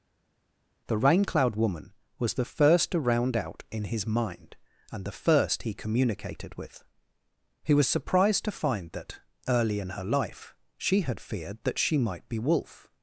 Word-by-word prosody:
The 110 - -1
Raincloud 135 - +3
woman 100 -8 -2 0.2
was 120 -2 -1
the 125 - 0
first 155 +6 +4
to 170 - +1
round 120 -1 +1
out - - -5
in 110 -1 -5
his 110 0 -3
mind, 110 -4 -3 0.4
and 95 - -7
the 100 - -6
first 160 -3 +2
he 110 - -3
communicated 110 +2 -3
with. - - -12 0.8
He 150 - +2
was 145 -2 +5
surprised 195 +3 +3
to 215 - -1
find 100 - -3
that, - - -10 0.3
early 115 -4 +2
in 95 -2 -6
her 95 0 -7
life, - - -3 0.2
she 195 +2 +2
had 135 - -4
feared 100 0 -8
that - - -2
she 155 - +3
might 110 - -2
be 115 - -4
Wolf. 150 +9 -2
120 Hz, 165 wpm, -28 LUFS, 105-145 Hz, 0.8 s, was